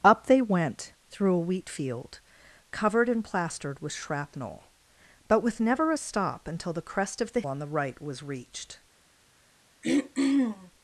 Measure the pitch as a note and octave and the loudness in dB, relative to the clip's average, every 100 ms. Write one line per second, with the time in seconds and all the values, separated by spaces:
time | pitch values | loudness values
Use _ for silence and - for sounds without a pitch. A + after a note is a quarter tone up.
0 | G3 - - C4 A3+ F3+ D#3 - - _ | 8 6 6 4 6 2 0 -4 -14 _
1 | _ - G3 F3+ E3+ F#3 - - C3+ A#2+ | _ -2 2 2 0 -4 -6 -6 -4 -6
2 | - - _ - - - _ - G#3+ A3 | -10 -18 _ -20 -20 -20 _ -2 2 4
3 | A#3+ A3+ G#3+ F#3+ E3 - D3 C3+ D3+ - | 2 0 -2 -4 -4 -6 -10 -8 -10 -10
4 | - C#3+ C#3+ D3 A2 - - _ _ _ | -6 -6 -6 -10 -10 -12 -20 _ _ _
5 | - - _ G#3+ A3+ - A3+ C4 D#4+ D#4 | -20 -20 _ 2 2 0 0 2 2 0
6 | - G#3+ F3 B2 - E3 F3+ E3 - - | -2 -2 -2 -4 -10 -8 -6 -8 -6 -4
7 | G3 - A3+ A#3+ C#3+ C#3 D3 D3+ C#3 B2 | -4 -4 -4 -2 -4 -6 -4 -2 -4 -6
8 | D3 B2+ C#3+ C3+ A#2 - - - _ _ | -10 -10 -10 -10 -10 -14 -14 -18 _ _
9 | _ _ _ _ _ _ _ _ A#3+ C#4 | _ _ _ _ _ _ _ _ 0 0
10 | - - C4+ C#4 A#3+ G3 F3+ _ | 0 0 2 4 2 -2 -14 _